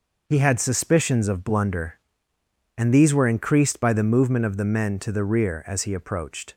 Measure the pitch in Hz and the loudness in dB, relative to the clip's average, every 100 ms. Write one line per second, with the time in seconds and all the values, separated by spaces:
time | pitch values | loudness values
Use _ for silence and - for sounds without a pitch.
0 | _ _ _ 147 143 123 - 120 - 160 | _ _ _ 2 2 2 -2 -4 2 2
1 | - 123 104 92 101 107 101 90 80 - | 2 0 0 -2 -2 0 0 -2 -8 -12
2 | _ _ _ _ _ _ _ - 120 135 | _ _ _ _ _ _ _ -4 2 4
3 | 151 143 123 113 - 147 143 - 117 107 | 4 4 0 0 0 2 2 0 0 0
4 | 107 120 127 127 113 98 104 110 107 98 | 2 2 2 0 -2 -2 -2 -2 -2 -4
5 | 113 104 101 113 104 80 - 95 104 92 | -6 -4 -2 0 0 -4 -8 -8 -6 -8
6 | - 95 73 - - | -6 -8 -8 -14 -16